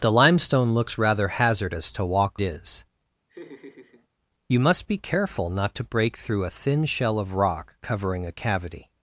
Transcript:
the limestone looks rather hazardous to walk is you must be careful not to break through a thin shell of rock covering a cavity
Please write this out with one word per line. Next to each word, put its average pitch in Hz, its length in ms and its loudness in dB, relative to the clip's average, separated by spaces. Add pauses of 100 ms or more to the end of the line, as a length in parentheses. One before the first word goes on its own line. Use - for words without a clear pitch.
the 113 100 4
limestone 127 600 6
looks 117 240 0
rather 107 300 2
hazardous 98 640 0
to 101 140 -4
walk 98 360 0
is - 460 -6 (1600)
you 123 100 2
must 147 300 2
be 101 100 -2
careful - 520 -4
not 98 260 -2
to 117 80 -6
break 113 340 -2
through 101 280 -2
a 85 40 -6
thin 147 360 -2
shell 113 340 -2
of 95 140 -6
rock 90 500 0
covering 92 420 -4
a 85 60 -8
cavity 90 580 -4 (120)